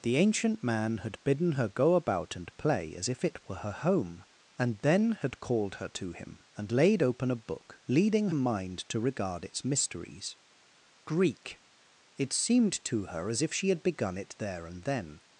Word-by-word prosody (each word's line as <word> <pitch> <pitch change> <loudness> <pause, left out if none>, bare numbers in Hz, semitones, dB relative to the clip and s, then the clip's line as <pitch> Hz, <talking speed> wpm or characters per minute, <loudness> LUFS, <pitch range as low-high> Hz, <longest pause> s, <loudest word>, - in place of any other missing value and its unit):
The 120 +2 +2
ancient 215 +4 +3
man 110 -2 0
had 115 - -9
bidden 155 +5 +2
her 130 -6 0
go 130 - +4
about 170 - 0
and 90 -2 -12
play 80 -1 -1
as 90 +7 -2
if 125 - -5
it 175 - -3
were 95 - -8
her 105 +1 -6
home, 100 - 0 0.3
and 120 -5 -1
then 195 - +5
had 140 - -4
called 105 -7 -1
her - - -7
to 90 -3 -7
him - - -15
and 105 +2 -8
laid 175 - +6
open 125 +1 +2
a - - 0
book, 115 - -11
leading 205 - +4
mind 105 - -1
to 115 - -1
regard 100 - -2
its - - -6
mysteries. - - -1 0.7
Greek! 165 - 0 0.6
It 135 -1 -2
seemed 235 -5 +4
to 110 -6 -1
her 85 +3 -6
as 115 +3 0
if 160 - 0
she 195 - +1
had 185 -5 +1
begun 120 - -1
it 100 - -10
there 90 -6 -6
and 90 +1 -14
then. 100 - -4
125 Hz, 185 wpm, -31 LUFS, -, 0.7 s, laid